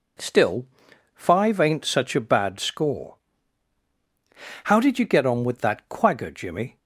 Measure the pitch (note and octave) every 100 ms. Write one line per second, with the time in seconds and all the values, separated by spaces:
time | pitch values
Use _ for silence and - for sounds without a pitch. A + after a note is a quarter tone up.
0 | _ - - - A2+ G2+ B2+ _ _ -
1 | _ _ - F3 G#3+ G3 D#3 D#3 - C#3+
2 | B2 C#3+ A2+ A#2+ G2+ G2 - - D3+ G2+
3 | - - _ _ _ _ _ _ _ _
4 | _ _ _ _ - - - G#3+ C4+ B3+
5 | A#3+ E3 C3 A#2+ A#2+ B2 A2 G#2 _ -
6 | G3+ C3 E2+ - F#2 F2 A#2+ _